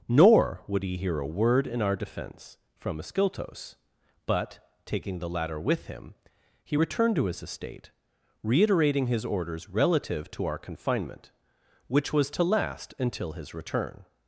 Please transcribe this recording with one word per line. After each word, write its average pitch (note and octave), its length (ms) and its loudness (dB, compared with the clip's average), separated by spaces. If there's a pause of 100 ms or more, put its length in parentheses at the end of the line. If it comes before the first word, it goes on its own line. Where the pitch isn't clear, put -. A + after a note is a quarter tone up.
Nor B2+ 600 8
would G2 160 0
he F2+ 140 -2
hear F2 220 0
a C#2 80 -2
word A#2 400 2
in A#2 140 -4
our G2 140 2
defense, - 600 -10 (180)
from E2+ 220 -6
Ascyltos, - 760 -4 (500)
but, G2 340 -2 (260)
taking F#2 340 -4
the E2+ 100 -4
latter D#2+ 300 -4
with B2+ 280 -2
him, A#1 280 -12 (480)
he - 120 -4
returned G3+ 420 2
to A#2 100 2
his F2 160 -4
estate, B1 480 -12 (520)
reiterating D3 640 4
his A#2 180 0
orders E2+ 440 -4
relative G2+ 640 0
to G2 120 -4
our D#2 140 -2
confinement, F2+ 720 -6 (560)
which C#3 260 0
was D3 180 2
to F3 140 0
last E3 540 -2
until G#2 340 -2
his D#2 220 -10
return. E2 500 -6 (220)